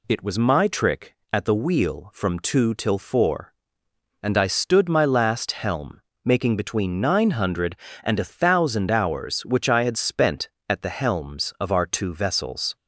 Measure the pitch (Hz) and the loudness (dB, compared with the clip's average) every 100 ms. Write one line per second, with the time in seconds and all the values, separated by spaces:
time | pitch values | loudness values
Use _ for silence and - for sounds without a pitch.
0 | - 110 101 98 120 143 196 - 101 69 | -2 -2 -2 0 2 4 2 0 0 0
1 | - _ _ 104 - 107 147 170 87 73 | -8 _ _ -2 0 0 2 0 0 -2
2 | 92 - 98 87 - 139 117 110 110 98 | -14 -4 -2 -2 0 2 2 0 0 -2
3 | - 127 92 - - _ _ _ _ _ | 0 2 2 0 -10 _ _ _ _ _
4 | _ _ 104 101 98 - - 185 175 160 | _ _ 0 2 2 -2 2 2 4 2
5 | 151 127 113 117 - - 110 80 69 - | 2 2 2 -2 -6 -4 -2 -2 -6 -14
6 | _ _ - 123 120 104 101 110 92 90 | _ _ 0 2 2 0 -2 -2 -2 0
7 | 127 190 226 123 92 87 87 - - - | 2 2 2 2 0 0 -2 -4 -18 -8
8 | - 107 98 _ 175 180 160 110 92 110 | -2 -2 -4 _ 2 4 2 0 0 2
9 | 92 69 64 - - 123 - 117 120 110 | 0 -2 -6 -8 -2 0 2 2 2 -2
10 | - - 131 73 - _ - 95 92 - | -6 0 0 0 -10 _ -6 -4 -4 -2
11 | 131 90 71 76 - _ 92 95 87 - | -2 -2 -4 -8 -10 _ 0 0 0 -2
12 | 95 82 98 - 65 64 - - | -4 -2 -2 -2 -6 -6 -8 -8